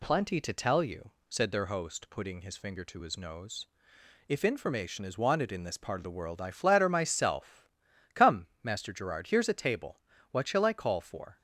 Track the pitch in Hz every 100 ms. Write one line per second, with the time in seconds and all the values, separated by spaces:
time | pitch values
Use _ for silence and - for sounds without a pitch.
0 | - 165 202 165 - - 123 151 147 78
1 | - _ _ - 110 101 95 98 82 -
2 | - - 98 90 87 - 104 92 90 90
3 | 82 98 87 82 98 - - _ _ -
4 | - - - 147 202 277 202 123 87 -
5 | 95 92 120 156 117 95 87 - - 95
6 | 90 87 85 85 92 - 190 202 185 175
7 | 165 - 107 76 - - _ _ _ _
8 | _ - 247 107 85 _ 120 104 - 95
9 | 95 82 90 220 233 - 139 110 71 -
10 | _ _ _ 127 139 196 214 220 120 90
11 | - 78 - -